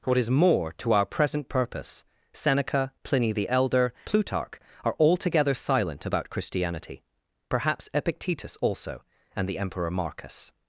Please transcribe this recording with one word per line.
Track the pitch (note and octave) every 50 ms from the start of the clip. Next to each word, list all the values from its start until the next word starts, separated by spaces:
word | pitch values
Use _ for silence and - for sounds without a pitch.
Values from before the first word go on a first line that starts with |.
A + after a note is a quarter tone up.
| -
What | C3 B2+
is | B2+ A#2 A2
more | B2+ C#3 F3 F#3 C#3+ G2 E2 D#2+ - -
to | - A#2 A2
our | G2+ G2+
present | - - - D3+ C#3 D3+ - C3+
purpose, | _ - B2+ B2 - - D#2 - - - - - _ _ _ _ _ -
Seneca, | - - D3+ C3+ C#3 C#3 - - C#3 C3+ C3 _ _ _
Pliny | - C#3+ C3 A#2+ A2 G#2
the | G#2 G2+
elder, | - B2+ B2+ C3 B2+ C3 B2+ B2+ B2 - - -
Plutarch | - - G#3+ G3+ - - E2+ C2 - - - _ _ - - -
are | A#2 -
altogether | - D#3+ D#3 F3+ E3+ - E3+ D#3 D#3+ C#3+ C#3 C3+
silent | - - - C3+ B2 G2+ E2+ D2 - -
about | G2+ F#2+ E2+ - -
Christianity; | - G2 - - - F#2 F2+ F2 E2+ D#2+ - - C#2+ - _ _ _ _ _ _ _ _ _ _
perhaps | B2+ A#2+ - D3+ D3+ - - -
Epictetus | - D3+ - F3 D3+ _ - - E3+ - - - - -
also, | C3+ A2 G2 - - E2 C2+ A#1 _ _ _ _ _ _ _
and | G#2+ F#2+ F#2
the | F2 E2+
Emperor | G2+ F#2 - F#2 F2 E2
Marcus. | F2 F#2 F2 D#2 - - - - - - - - _ _ _